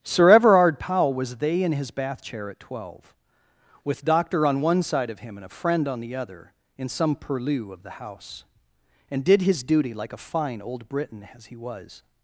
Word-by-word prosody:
Sir 175 Hz, 0 st, +5 dB
Everard 190 Hz, -, +8 dB
Powell 185 Hz, -7 st, 0 dB
was 130 Hz, -1 st, -6 dB
they 160 Hz, +8 st, -1 dB
in 170 Hz, -3 st, 0 dB
his 140 Hz, -4 st, -6 dB
bath 135 Hz, -1 st, -7 dB
chair 105 Hz, -3 st, -10 dB
at 100 Hz, -, -16 dB
twelve, -, -, -14 dB, 0.7 s
with 140 Hz, 0 st, -5 dB
doctor 165 Hz, 0 st, +1 dB
on 140 Hz, -1 st, +1 dB
one 170 Hz, +4 st, +2 dB
side 130 Hz, -6 st, -3 dB
of 110 Hz, -, -11 dB
him 110 Hz, -4 st, -14 dB
and 100 Hz, -, -15 dB
a -, -, -17 dB
friend 170 Hz, -, -2 dB
on 130 Hz, -3 st, -5 dB
the 115 Hz, +2 st, -10 dB
other, 95 Hz, -10 st, -11 dB, 0.2 s
in 130 Hz, -1 st, -7 dB
some 155 Hz, +2 st, -1 dB
purlieu 130 Hz, -6 st, -5 dB
of 95 Hz, -1 st, -17 dB
the 100 Hz, -, -15 dB
House, -, -, -14 dB, 0.7 s
and 135 Hz, 0 st, -5 dB
did 190 Hz, +3 st, +5 dB
his 180 Hz, -8 st, 0 dB
duty 150 Hz, -3 st, 0 dB
like 105 Hz, 0 st, -10 dB
a -, -, -12 dB
fine 145 Hz, -10 st, -6 dB
old 120 Hz, 0 st, -11 dB
Briton 115 Hz, -7 st, -8 dB
as 115 Hz, -3 st, -21 dB
he 120 Hz, -, -18 dB
was. 120 Hz, +1 st, -13 dB
135 Hz, 205 wpm, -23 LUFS, 115-160 Hz, 0.7 s, Everard